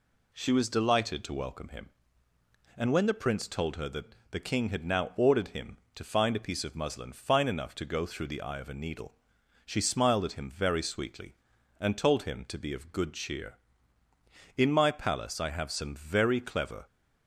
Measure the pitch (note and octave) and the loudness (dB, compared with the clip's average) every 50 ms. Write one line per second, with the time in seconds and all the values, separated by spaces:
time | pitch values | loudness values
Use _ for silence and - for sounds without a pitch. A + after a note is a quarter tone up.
0 | _ _ _ _ _ _ _ - - - B2+ B2+ A#2+ A2+ - A2+ A2 A#2+ A#2 A#2 | _ _ _ _ _ _ _ -4 2 4 4 4 4 4 2 2 4 6 6 4
1 | A2 - D#2 C#2 - - C#2+ C2+ C2 C2 - - - - - A1 G#1 - _ _ | 4 0 -6 -6 -6 -4 -4 -4 -4 -6 -8 -10 -14 -12 -12 -14 -14 -16 _ _
2 | _ _ _ _ _ _ _ _ _ _ _ _ _ _ _ - A#2+ A#2+ C#3 F3 | _ _ _ _ _ _ _ _ _ _ _ _ _ _ _ -2 2 4 4 4
3 | G3+ A3+ G#3+ A3 - C3 G#2+ G2+ - - - - E2+ D#2+ D#2 E2 D2+ C#2+ C#2 D2 | 4 4 0 2 2 2 2 2 -2 -4 -2 0 0 0 0 -2 -6 -4 -4 -8
4 | C#2+ - - _ _ _ - F2+ - - B2+ B2+ A#2 G#2 G2 F2 D#2 F2 F#2 F#2 | -10 -10 -20 _ _ _ -8 -8 -4 0 0 0 0 0 -2 -2 -2 0 0 0
5 | E2+ - - - B2 C3+ C#3 B2 F#2+ - - C#2 A#1+ - - _ _ _ _ - | 0 -2 0 4 6 6 6 6 2 -2 -8 -10 -10 -10 -16 _ _ _ _ -16
6 | F#2+ - - G#2+ A2 A2+ A#2 G#2 - - F2+ - - D#2 - D#2+ D#2 D2 - - | -14 0 2 2 4 4 2 -2 -4 -6 -6 -6 -6 -8 -6 -6 -6 -6 -6 -8
7 | B1 B1+ - - - - C3+ C#3 C#3+ C3+ F#2+ D#2 C2 - - - E2 C#2 D#2+ D#2+ | -12 -12 -14 -12 0 2 2 2 4 2 0 -2 -4 -6 -8 -10 -6 -2 -2 -2
8 | E2+ - - - D#2+ C#2 D2 C2 - C2+ C#2+ C#2 C2 C#2 C#2 C#2 D#2 E2 D#2 - | -2 -2 -4 -8 -6 -6 -6 -6 -6 -6 -8 -8 -8 -10 -8 -6 -6 -6 -6 -8
9 | - - _ _ _ _ _ _ _ _ _ _ _ - - G#2+ - - - B2 | -10 -14 _ _ _ _ _ _ _ _ _ _ _ -4 -2 0 0 0 2 4
10 | B2+ B2 A#2 G#2 F#2 D#2+ - - C#2 C2+ C2+ E2 F#2+ F#2 F2 E2 D#2+ - - - | 4 4 4 4 2 -2 -4 -6 -10 -10 -4 0 2 2 2 2 0 -2 -6 -6
11 | C#2+ - - - - - - _ _ _ _ _ _ _ _ _ G2+ G#2 G#2 - | -8 -8 -8 -14 -18 -18 -18 _ _ _ _ _ _ _ _ _ -2 -2 0 4
12 | - D3 D3 B2+ - D#2+ C2+ B1 - - - C#2+ D2 D2 C#2 C2 C#2+ D#2+ - F#2+ | 4 4 4 4 0 -6 -8 -8 -8 -10 -10 -8 -6 -6 -6 -6 -8 -6 -2 -2
13 | F2 D#2 D2 - - - D2+ C2+ - G#1+ - _ _ _ _ _ _ _ _ _ | -2 -2 -2 -8 -8 -6 -6 -8 -8 -12 -16 _ _ _ _ _ _ _ _ _
14 | _ _ _ _ _ _ _ - - - _ - C3 C#3 D3 D3+ D3+ D3+ D3 - | _ _ _ _ _ _ _ -20 -20 -10 _ 2 4 6 6 6 6 4 2 0
15 | - G#2 D#2 B1+ A1 - - - E2 D#2 D2 E2+ D#2 C#2+ - - D#2 D2 C#2+ C2+ | -2 -2 -2 -2 -4 -8 -4 -4 -4 -4 -2 -4 -6 -4 -4 -6 -4 -6 -8 -10
16 | D2 D2+ F2 G#2+ A2 A#2+ B2+ B2 B2 - - F2 C#2+ B1+ A#1 G1+ - _ _ _ | -8 0 4 4 4 4 2 0 -2 -2 -2 -2 -2 -2 -6 -14 -14 _ _ _
17 | _ _ _ _ _ | _ _ _ _ _